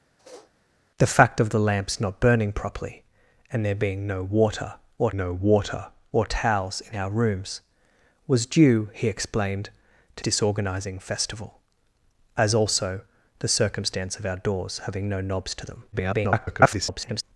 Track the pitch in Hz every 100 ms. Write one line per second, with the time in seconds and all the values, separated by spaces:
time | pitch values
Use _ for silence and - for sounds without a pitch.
0 | _ _ - - _ _ _ _ _ _
1 | 131 - 123 - 113 110 107 101 98 -
2 | 104 - 123 117 104 101 101 - - -
3 | _ _ _ _ _ 120 104 101 104 95
4 | 101 95 95 107 107 - - - _ _
5 | 120 98 90 90 101 104 - - - _
6 | _ 117 101 - 117 104 95 - - 104
7 | 95 107 117 95 101 - _ _ _ _
8 | _ _ - 127 117 165 147 110 107 -
9 | 117 - - 113 98 98 107 _ _ _
10 | _ - 113 - 104 101 101 92 98 95
11 | - 101 - 110 - _ _ _ _ _
12 | _ _ _ - 110 113 107 - 95 95
13 | - _ _ _ 123 - 104 - 101 95
14 | 92 - 98 92 107 95 95 - - 95
15 | 101 95 95 95 - - - - - -
16 | 92 117 104 107 - - - 98 - -
17 | - 107 -